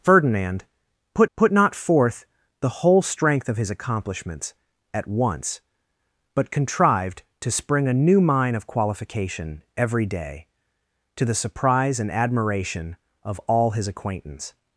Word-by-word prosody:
Ferdinand 110 - +4 0.5
put 225 +1 +5
put 225 -1 +4
not 200 0 +5
forth 125 -10 +2 0.4
the 135 - 0
whole 180 +9 +5
strength 145 -5 +1
of 115 - -2
his 110 -3 -3
accomplishments 95 - -6 0.4
at - - -4
once, 110 +2 -2 0.7
but 135 - -1
contrived 95 -9 +1 0.2
to 120 - -4
spring 140 +3 +1
a - - +1
new 170 +10 +5
mine 130 -8 +3
of 110 - -6
qualification 100 -7 -5
every 120 -2 0
day, 80 -5 -9 0.7
to 135 - 0
the 115 -2 -1
surprise 130 +2 +1
and 105 -2 -3
admiration 100 -7 -2 0.3
of 105 -2 -8
all 115 0 +2
his 105 -2 -3
acquaintance. 90 -8 -9
115 Hz, 135 wpm, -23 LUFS, 100-135 Hz, 0.7 s, put